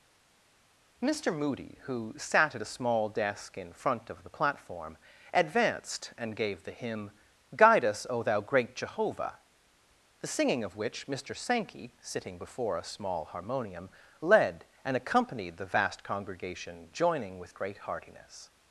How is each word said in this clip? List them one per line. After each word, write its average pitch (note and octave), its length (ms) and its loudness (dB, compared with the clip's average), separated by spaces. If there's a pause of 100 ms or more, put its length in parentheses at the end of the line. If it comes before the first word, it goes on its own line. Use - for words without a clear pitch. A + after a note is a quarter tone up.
(1000)
Mister C#4 300 2
Moody, D3 520 -2
who A2+ 340 -4
sat D#3 400 4
at G#2+ 60 -6
a - 120 -6
small A2+ 380 2
desk G2+ 480 -2
in F2 160 -10
front A#2+ 340 -2
of F#2 140 -12
the - 80 -16
platform, F2 680 -4 (340)
advanced E3 880 0
and A2 180 -4
gave G#2 280 -2
the G2+ 80 -10
hymn, G#2+ 400 -8 (440)
"Guide F#3 300 10
us, G#2 240 0
O A#2+ 140 0
Thou G#2+ 180 2
Great A#2+ 340 2
Jehovah," - 640 -4 (840)
the - 60 -8
singing F3 380 2
of F#2 100 -6
which G#2+ 320 -4
Mister C3 280 -6
Sankey, F3+ 680 -4
sitting - 380 -8
before F#2+ 400 -2
a - 140 -8
small F2+ 340 -4
harmonium, F#2+ 640 -6 (320)
led D3+ 420 6 (200)
and C3 120 0
accompanied, A#2 640 0
the G2 80 -6
vast G2+ 360 0
congregation F2+ 920 -8
joining C3 460 0
with F2 140 -12
great G2+ 240 -6
heartiness. - 720 -10 (220)